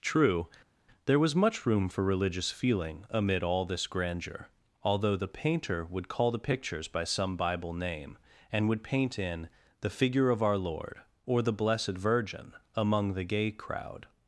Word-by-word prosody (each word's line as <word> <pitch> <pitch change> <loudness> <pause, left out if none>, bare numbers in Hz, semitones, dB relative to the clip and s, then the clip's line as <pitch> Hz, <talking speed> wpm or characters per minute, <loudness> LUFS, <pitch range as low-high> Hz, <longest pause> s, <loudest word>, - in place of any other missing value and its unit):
True, 95 - +4 0.6
there 140 +2 +6
was 160 0 +4
much 220 +2 +4
room 105 -6 +3
for 95 +2 -2
religious 95 -2 +1
feeling 95 -8 -1
amid 100 -5 +1
all 90 +2 +1
this 90 -1 -2
grandeur, 85 -2 -4 0.3
although 100 0 +2
the 95 0 -4
painter 155 - -1
would 90 +2 -7
call 120 0 +2
the 120 - -3
pictures 110 - -3
by 85 - -2
some 95 +2 0
Bible 85 -1 -2
name 85 -5 -6 0.3
and 105 0 +2
would 110 -1 +1
paint 130 0 0
in 85 -4 -4 0.3
the - - -1
figure 130 0 +3
of 115 -2 +2
our 105 -1 +4
Lord, 85 -5 -5 0.3
or 125 -1 +3
the 115 0 +2
Blessed 110 0 +1
Virgin, 105 +3 -1 0.2
among 105 -2 +2
the 95 0 -3
gay 105 +3 0
crowd. 110 - -9
100 Hz, 170 wpm, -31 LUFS, 90-115 Hz, 0.6 s, there